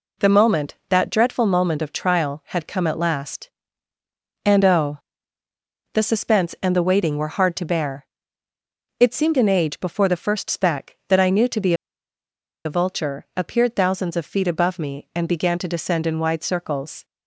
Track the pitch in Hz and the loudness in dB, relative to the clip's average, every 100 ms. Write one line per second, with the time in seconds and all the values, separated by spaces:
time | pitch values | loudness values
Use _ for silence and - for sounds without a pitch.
0 | _ _ 196 202 226 170 147 - _ 185 | _ _ 2 4 4 2 -2 -10 _ 0
1 | - 214 247 - 220 180 180 151 151 - | 2 2 0 2 2 2 2 -2 -4 -4
2 | 185 175 147 143 _ 180 - 196 170 - | -2 0 0 -6 _ -6 -4 -2 -2 0
3 | 170 147 143 - - _ _ _ _ _ | -2 -2 -6 -14 -18 _ _ _ _ _
4 | _ _ _ _ 202 202 196 175 147 147 | _ _ _ _ 2 4 6 4 0 -6
5 | _ _ _ _ _ _ _ _ _ - | _ _ _ _ _ _ _ _ _ -4
6 | 214 220 - 214 170 - 185 180 175 190 | -2 -4 2 0 0 -4 0 0 2 2
7 | 175 147 151 - 185 165 165 170 147 135 | 0 -2 -4 0 -2 -2 -4 -2 -2 -8
8 | _ _ _ _ _ _ _ _ _ _ | _ _ _ _ _ _ _ _ _ _
9 | 240 - 320 277 214 190 156 - 180 - | 2 2 0 2 2 2 0 -4 -8 0
10 | 190 175 - 208 - - 180 143 - _ | 0 0 -2 -4 -6 -2 -2 -2 -10 _
11 | _ 190 185 190 240 220 180 170 _ _ | _ 2 4 2 0 0 0 -2 _ _
12 | _ _ _ _ _ _ 156 170 185 - | _ _ _ _ _ _ -6 -2 -2 -2
13 | 147 139 - - 175 240 240 220 185 190 | -6 -6 -8 -8 -2 0 0 2 0 0
14 | 175 170 160 196 180 165 180 180 147 139 | -2 -4 -4 -2 -2 0 -2 -2 -6 -8
15 | - 175 170 170 175 175 170 170 - 165 | -8 -6 -2 0 0 -2 -4 -6 -2 -2
16 | 160 160 160 160 - 175 - 139 147 - | 0 -2 -2 -2 -4 -6 -4 -6 -6 -14
17 | _ _ | _ _